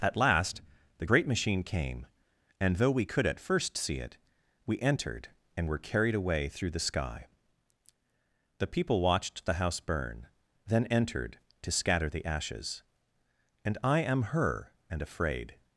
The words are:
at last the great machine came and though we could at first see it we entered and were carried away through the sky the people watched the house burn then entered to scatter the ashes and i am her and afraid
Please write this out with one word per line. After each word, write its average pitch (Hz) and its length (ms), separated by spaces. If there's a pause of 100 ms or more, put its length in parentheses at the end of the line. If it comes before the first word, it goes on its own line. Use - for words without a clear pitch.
at 101 160
last 104 440 (360)
the - 80
great 117 240
machine 101 380
came 65 420 (540)
and 92 160
though 120 140
we 131 140
could 117 220
at 73 140
first - 360
see - 200
it 60 200 (500)
we 107 140
entered - 480 (280)
and 82 120
were 76 100
carried 110 360
away 87 340
through 90 220
the 82 80
sky 62 480 (1300)
the 98 80
people 143 340
watched 90 440
the 87 100
house 87 260
burn 62 480 (380)
then 113 200
entered 113 520 (240)
to 87 100
scatter 82 360
the 78 160
ashes 76 600 (800)
and 104 180
i 143 180
am 131 340
her 82 380 (160)
and 78 140
afraid 67 540 (200)